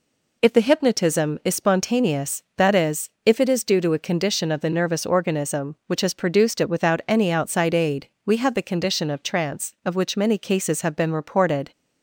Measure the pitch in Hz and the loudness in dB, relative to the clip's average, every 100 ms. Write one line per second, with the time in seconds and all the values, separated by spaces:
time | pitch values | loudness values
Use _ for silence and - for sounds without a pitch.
0 | _ _ _ _ 233 240 220 294 254 - | _ _ _ _ 4 4 4 2 2 2
1 | 170 156 151 151 185 - 202 185 - 247 | 0 0 -2 -2 -4 -2 2 0 0 0
2 | 226 143 143 - _ - 190 202 156 151 | 0 0 -4 -8 _ 0 2 4 0 -4
3 | - _ - 226 262 254 - 190 170 156 | -8 _ 0 2 2 0 2 2 2 -2
4 | - 170 190 - 165 156 160 165 175 165 | -2 -2 0 -2 -2 -2 -2 -2 -2 -2
5 | - 180 175 156 143 147 143 - _ 180 | 0 -2 0 -4 -4 -6 -6 -12 _ -2
6 | 185 - 185 190 226 - 151 170 170 165 | -2 -2 0 2 2 0 -2 0 0 0
7 | - 220 190 165 147 185 170 170 160 139 | 0 0 2 0 -2 0 0 0 0 -4
8 | - _ - 226 269 240 - 175 185 - | -8 _ -2 0 0 -2 -4 -4 -2 -2
9 | 156 143 - 185 151 - - _ - 180 | -4 -4 -4 -4 -4 -6 -12 _ -4 -2
10 | 180 208 214 208 - 190 - 156 170 156 | -2 0 0 0 0 -2 0 -2 -2 -2
11 | 160 160 - 196 180 143 139 _ _ _ | -2 -2 -2 0 0 0 -6 _ _ _